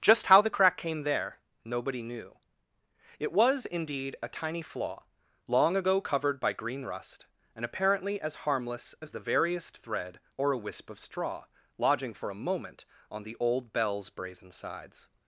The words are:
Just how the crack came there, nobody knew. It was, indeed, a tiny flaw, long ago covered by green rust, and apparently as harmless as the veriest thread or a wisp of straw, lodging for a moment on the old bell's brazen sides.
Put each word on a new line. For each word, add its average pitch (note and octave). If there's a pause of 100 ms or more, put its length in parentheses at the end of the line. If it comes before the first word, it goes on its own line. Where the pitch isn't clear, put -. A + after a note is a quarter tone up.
Just A3
how G3
the G#3
crack F#3+
came D#3+
there, B2 (260)
nobody A#2+
knew. A2+ (800)
It D3
was, A#3+
indeed, C#3+
a A#2+
tiny E3
flaw, F#2+ (440)
long D3
ago F#3+
covered C#3+
by G#2
green B2
rust, - (280)
and A#2
apparently G3
as -
harmless B2
as G#2
the A2+
veriest D3+
thread F#2 (180)
or C#3
a B2+
wisp G#2
of G#2+
straw, B2+ (300)
lodging B2+
for G#2
a G2+
moment C#3 (260)
on G#2+
the A2
old A#2+
bell's G#2
brazen F#2
sides. F2+ (180)